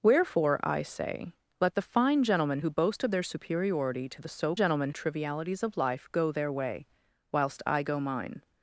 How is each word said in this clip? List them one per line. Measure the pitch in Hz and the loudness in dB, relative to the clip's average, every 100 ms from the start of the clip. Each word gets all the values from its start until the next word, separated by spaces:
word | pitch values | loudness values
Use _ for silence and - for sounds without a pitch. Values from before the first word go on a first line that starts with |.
Wherefore | 214 285 359 170 151 143 | 6 6 4 2 2 2
I | 156 147 | 0 -2
say | 147 - - - 175 - _ _ | -4 -6 -4 -4 -10 -14 _ _
let | 180 | 0
the | - | 0
fine | - 240 254 294 | 0 2 4 4
gentlemen | 233 185 147 139 | 4 4 2 0
who | 156 | -2
boast | 151 175 - | 2 0 0
of | 247 | -2
their | 185 | -2
superiority | 180 - - 165 196 160 131 127 131 | -2 -8 -4 -2 0 0 -2 -4 -8
to | - | -10
the | - | -14
so | - 156 | -4 -2
gentlemen | 180 185 147 139 | 2 2 2 0
trivialities | 147 160 151 147 151 165 190 | -2 -4 -4 -4 -4 -4 -4
of | 226 190 | -4 0
life | 131 127 - | 0 -2 -4
go | 170 160 | -2 0
their | 151 147 | 0 -2
way, | 139 131 85 - _ _ _ _ | -2 -4 -6 -10 _ _ _ _
whilst | 151 139 - - | 0 0 -2 0
I | 147 | 0
go | 147 147 | 0 -2
mine. | 139 127 98 - _ _ | -2 -2 -4 -10 _ _